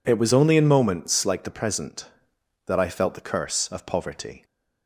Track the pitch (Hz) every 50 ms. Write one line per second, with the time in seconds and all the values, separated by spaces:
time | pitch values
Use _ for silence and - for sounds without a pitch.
0 | _ 127 120 104 117 110 123 131 151 160 160 156 151 147 143 139 123 104 90 82
1 | - - - - - 101 92 90 - 87 - - 113 107 - - 76 - - -
2 | - - _ _ _ _ _ _ _ _ _ _ _ - 92 90 92 87 - -
3 | 95 90 - 90 _ - - 90 73 - - - - - 92 90 _ - - 90
4 | - 76 71 - - - - - _ _ _ _ _ _ _ _ _